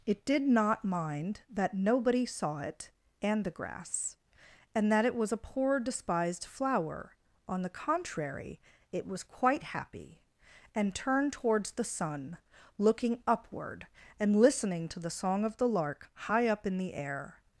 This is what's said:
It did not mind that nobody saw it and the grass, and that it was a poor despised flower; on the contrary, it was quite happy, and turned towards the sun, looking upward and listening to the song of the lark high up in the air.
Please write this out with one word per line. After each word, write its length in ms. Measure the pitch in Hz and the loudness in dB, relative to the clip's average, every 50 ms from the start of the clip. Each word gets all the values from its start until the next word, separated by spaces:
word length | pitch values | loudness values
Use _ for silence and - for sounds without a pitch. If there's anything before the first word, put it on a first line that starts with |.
| _ | _
It 200 | - 202 - _ | -2 -2 0 _
did 160 | - 277 302 | 0 2 2
not 420 | 277 285 240 226 214 208 220 - - | 4 6 6 6 6 4 0 0 0
mind 580 | 196 185 175 160 156 147 147 156 190 214 - - _ | -2 -2 0 -2 -2 -4 -4 -4 -4 -6 -8 -12 _
that 240 | 220 208 190 185 - | -2 0 0 0 0
nobody 500 | 190 190 208 240 269 226 247 247 254 254 | 2 2 4 4 4 4 2 2 2 0
saw 340 | - - - 202 151 151 147 | -2 -4 -4 -4 -4 -4 -4
it 300 | 143 - - _ - - _ _ _ _ _ _ | -6 -8 -8 _ -16 -18 _ _ _ _ _ _
and 220 | - 202 214 220 190 | 0 0 0 0 -2
the 80 | 175 | -4
grass, 680 | - - - 85 - - 175 - - - - - - _ _ _ _ - - - - - - _ _ | -6 -6 -10 -8 -8 -12 -8 -6 -6 -4 -4 -6 -8 _ _ _ _ -20 -20 -20 -20 -20 -20 _ _
and 180 | 220 208 214 | 2 4 4
that 140 | 214 214 220 | 4 6 4
it 100 | 247 247 | 2 2
was 160 | 240 220 202 | 0 0 0
a 60 | 226 | -2
poor 420 | 214 - - - 262 262 269 277 277 | -4 -4 -6 -2 0 2 2 2 2
despised 680 | 226 254 247 - - - 175 170 170 175 175 - - | 0 -2 -6 -4 -4 -2 0 0 0 0 -2 -4 -10
flower; 720 | - - - 269 262 262 208 165 151 143 - - - - _ _ _ _ _ _ | -14 -6 -4 -2 0 2 0 0 -2 -6 -10 -12 -14 -18 _ _ _ _ _ _
on 140 | - 185 185 | -6 -4 -4
the 80 | 180 180 | -4 -4
contrary, 880 | - - - - 311 359 349 - - - 151 139 139 - - - - - _ - - _ _ _ | -6 -6 -2 0 0 0 0 -4 -4 -4 -4 -4 -6 -8 -8 -10 -12 -14 _ -20 -20 _ _ _
it 140 | - 175 - | -6 -6 -4
was 180 | - 190 170 - | -4 -8 -8 -10
quite 400 | _ - - - 254 254 - - | _ -4 2 2 2 2 2 -4
happy, 580 | - - - - - - 90 73 - 165 _ _ _ _ _ _ - - - - - _ | -6 -8 -8 -8 -8 -12 -16 -16 -16 -20 _ _ _ _ _ _ -20 -20 -20 -20 -6 _
and 220 | 220 202 196 190 | 0 0 0 -2
turned 380 | - - 269 262 269 285 294 - | -2 0 2 2 2 2 0 -2
towards 380 | - - 233 220 214 196 - | 0 2 2 4 4 2 -2
the 120 | - - 233 | -4 -4 -4
sun, 540 | - - - 175 156 147 143 135 151 175 - _ _ - - - - _ | -4 -2 -4 -2 -4 -4 -6 -8 -10 -12 -14 _ _ -20 -20 -20 -18 _
looking 440 | - 202 208 226 - - 233 233 247 - | 4 4 4 4 4 0 -2 -2 0 2
upward 600 | - 233 - - - - - 151 - - 170 175 - _ - - - - - | 0 0 0 0 -12 -10 -10 -8 -10 -10 -12 -16 -20 _ -20 -20 -20 -4 0
and 200 | 214 208 208 208 | 2 4 6 8
listening 480 | 226 285 285 - - 202 180 165 165 160 | 8 8 6 4 -2 -2 -2 -4 -6 -6
to 100 | - 180 | -8 -8
the 100 | 170 170 | -8 -8
song 360 | - - - 185 190 196 214 | -6 -4 -2 -2 0 0 0
of 120 | 220 214 | -2 -2
the 100 | - 247 | 0 0
lark 420 | 247 220 180 156 147 143 _ - - _ | 2 2 2 0 0 -4 _ -14 -20 _
high 340 | - - - 202 233 240 | -12 -4 0 2 2 4
up 180 | 226 208 208 - | 2 0 0 -2
in 120 | 202 185 | -4 -2
the 160 | 185 185 180 - | -2 -4 -4 -6
air. 480 | - 143 139 139 139 143 165 - - _ _ _ _ | -6 -6 -4 -6 -8 -8 -12 -16 -20 _ _ _ _